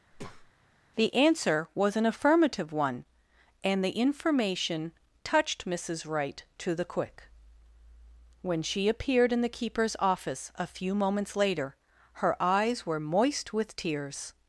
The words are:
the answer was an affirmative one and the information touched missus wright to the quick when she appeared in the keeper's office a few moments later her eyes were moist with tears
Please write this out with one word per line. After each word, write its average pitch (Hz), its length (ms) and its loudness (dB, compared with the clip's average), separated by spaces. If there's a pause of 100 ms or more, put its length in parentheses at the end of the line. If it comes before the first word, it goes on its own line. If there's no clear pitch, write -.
(960)
the 220 180 2
answer 190 640 4
was 202 220 2
an 226 80 2
affirmative 262 680 4
one 143 340 -2 (580)
and 190 200 0
the 190 160 -2
information 214 920 0 (300)
touched - 440 0
missus 175 380 -4
wright 151 380 -4 (160)
to 175 160 -2
the 170 100 -2
quick - 400 -6 (1160)
when 170 200 -2
she 196 240 -2
appeared 240 460 2
in 240 80 0
the 240 80 0
keeper's 226 500 -2
office 185 560 -2
a 180 120 -4
few 185 280 -4
moments 202 400 0
later 180 400 0 (440)
her - 220 2
eyes 208 460 0
were 156 140 -2
moist 196 520 0
with 214 220 -4
tears 143 600 -6 (140)